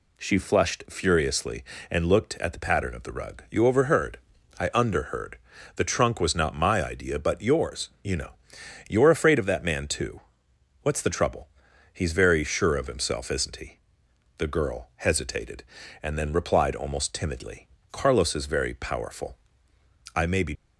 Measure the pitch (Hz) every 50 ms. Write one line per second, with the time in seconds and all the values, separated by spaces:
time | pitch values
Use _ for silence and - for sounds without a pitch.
0 | _ _ _ _ - - 104 92 - - 104 98 85 - - - - - - -
1 | - 92 90 82 71 67 - - - 60 58 58 - - - - - - - 87
2 | 85 85 92 - - _ - - - 87 - - - - 87 73 65 62 58 60
3 | - - 58 62 55 52 50 - - _ - 101 113 127 123 135 131 135 160 98
4 | 71 58 - - _ _ _ _ _ _ - - 87 - - 117 120 117 90 71
5 | - - - 60 50 - - - _ _ - - - - - - - - - -
6 | 123 117 117 - 90 78 - - 80 73 - 73 80 98 110 98 67 60 62 64
7 | 64 65 69 73 73 85 78 - 104 110 147 165 92 73 69 - - - _ _
8 | _ 101 92 80 - - - _ _ _ - - - - - - - - - 107
9 | 139 160 160 - - 160 151 123 98 98 92 76 - 87 78 69 69 69 - -
10 | 78 53 - - _ _ _ _ _ _ _ _ _ _ _ _ _ 143 147 -
11 | - - - - - 67 - - - _ _ _ _ _ _ _ _ _ _ -
12 | 92 85 82 98 92 90 85 78 73 - - - 101 82 73 69 64 64 64 -
13 | - - 57 57 - - - - - - - - 76 - - _ _ _ _ _
14 | _ _ _ _ _ _ _ - 82 78 76 85 76 67 60 58 - _ _ -
15 | - 92 80 - 65 - - 57 55 - - - - _ - - - - - -
16 | - 76 76 78 78 73 76 85 85 - - 82 76 69 67 55 69 73 69 71
17 | - - - - - 78 64 - - 55 - - _ _ - _ _ _ - -
18 | - 139 131 107 85 - - 76 67 71 78 71 65 60 60 _ - - 69 58
19 | 53 - - - - - - _ _ _ _ _ _ _ _ _ _ _ _ _
20 | _ - _ 85 82 85 92 95 90 80 78 - _ _ _